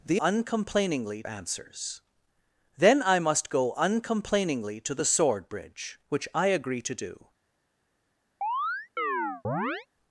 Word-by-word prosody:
The 155 +2 +1
uncomplainingly 185 - 0
answers: 100 -5 -7 0.8
"Then 225 - +8
I 185 -1 +5
must 155 -1 +1
go 125 -2 +1
uncomplainingly 185 - 0
to 110 - -4
the - - -1
sword - - +4
bridge, - - -11
which 145 -1 -2
I 195 - +3
agree 130 -10 0
to 115 - -4
do." - - -10
160 Hz, 100 wpm, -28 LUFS, 125-200 Hz, 0.8 s, Then